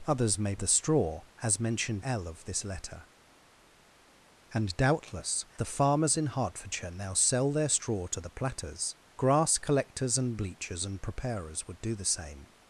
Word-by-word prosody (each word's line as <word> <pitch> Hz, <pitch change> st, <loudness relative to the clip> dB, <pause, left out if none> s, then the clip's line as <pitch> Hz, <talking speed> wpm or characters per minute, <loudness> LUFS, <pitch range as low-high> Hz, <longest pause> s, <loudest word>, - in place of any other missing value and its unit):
Others 120 Hz, -9 st, +3 dB
may 100 Hz, -2 st, -2 dB
the 95 Hz, 0 st, -7 dB
straw, 135 Hz, -, +4 dB, 0.2 s
as 110 Hz, -4 st, +3 dB
mentioned 115 Hz, -3 st, -2 dB
L. 120 Hz, -9 st, -3 dB
of 80 Hz, 0 st, -13 dB
this 95 Hz, +3 st, -2 dB
letter. 95 Hz, -3 st, -10 dB, 1.5 s
And 105 Hz, -6 st, -1 dB
doubtless, 145 Hz, +4 st, +1 dB
the -, -, -3 dB
farmers 145 Hz, +2 st, +4 dB
in 155 Hz, -2 st, 0 dB
Hertfordshire 100 Hz, -8 st, -5 dB
now 95 Hz, +1 st, -8 dB
sell 130 Hz, +8 st, +5 dB
their 155 Hz, 0 st, +1 dB
straw 105 Hz, -8 st, +1 dB
to -, -, -3 dB
the -, -, -12 dB
platters, -, -, -4 dB, 0.2 s
grass 145 Hz, +4 st, +5 dB
collectors 135 Hz, -3 st, +1 dB
and 125 Hz, -3 st, -1 dB
bleachers 95 Hz, -3 st, -5 dB
and 100 Hz, -2 st, -7 dB
preparers 110 Hz, -, -6 dB
would 90 Hz, -1 st, -14 dB
do 115 Hz, 0 st, -4 dB
the 100 Hz, -4 st, -10 dB
same. 70 Hz, -5 st, -1 dB
110 Hz, 155 wpm, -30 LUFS, 95-135 Hz, 1.5 s, sell